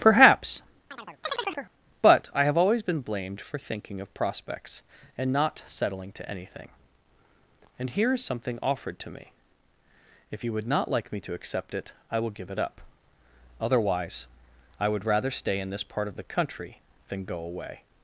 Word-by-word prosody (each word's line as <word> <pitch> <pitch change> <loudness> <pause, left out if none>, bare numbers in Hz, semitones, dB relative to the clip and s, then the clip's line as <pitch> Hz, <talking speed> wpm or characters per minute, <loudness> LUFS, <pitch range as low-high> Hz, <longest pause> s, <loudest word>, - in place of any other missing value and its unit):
"Perhaps; 220 +4 +10 1.4
but - - +8
I 140 0 +5
have 145 +2 +3
always 205 +7 +5
been 170 -7 -1
blamed 100 -3 -5
for 145 - -7
thinking 105 -6 -8
of 95 - -11
prospects, - - -4 0.4
and 130 0 0
not 145 +3 +1
settling 95 0 -3
to - - -10
anything. 95 -2 -11 1.1
And 130 0 -4
here 225 - +3
is 255 -1 +2
something 120 - -3
offered 135 -1 -2
to - - -8
me. - - -15 1.0
If - - -7
you 115 - -1
would 110 +1 -4
not 140 - +2
like 115 - -1
me 105 - -4
to - - -6
accept 90 - -1
it, - - -6 0.2
I 115 - +1
will 115 0 -1
give 100 -2 -11
it 95 - -5
up. - - -3 0.8
Otherwise 100 -9 +1 0.5
I 105 - +2
would 105 -1 -2
rather 110 +4 +2
stay 100 -5 0
in 95 0 -5
this 100 0 -2
part 105 +1 -4
of 105 - -9
the - - -8
country - - -4 0.3
than 95 -1 -6
go 90 - -6
away. 85 +2 -9
110 Hz, 170 wpm, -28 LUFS, 100-140 Hz, 1.4 s, Perhaps